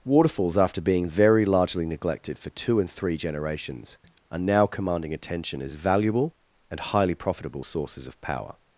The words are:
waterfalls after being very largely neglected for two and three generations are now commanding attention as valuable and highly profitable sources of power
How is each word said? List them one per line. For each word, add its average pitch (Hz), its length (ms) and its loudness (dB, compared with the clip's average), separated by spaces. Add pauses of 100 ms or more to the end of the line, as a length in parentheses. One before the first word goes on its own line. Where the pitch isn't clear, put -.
waterfalls 135 540 4
after 95 240 4
being 87 260 2
very 104 380 6
largely 90 400 2
neglected 80 540 -6
for - 100 -12
two - 300 0
and 90 100 0
three 87 280 -4
generations 76 840 -6 (320)
are 85 80 -6
now 101 260 4
commanding 85 480 -4
attention 80 480 -6
as 69 120 -8
valuable 104 600 0 (380)
and 90 80 -8
highly 98 340 2
profitable 73 500 -6
sources 69 460 -6
of - 140 -18
power 57 340 -8 (240)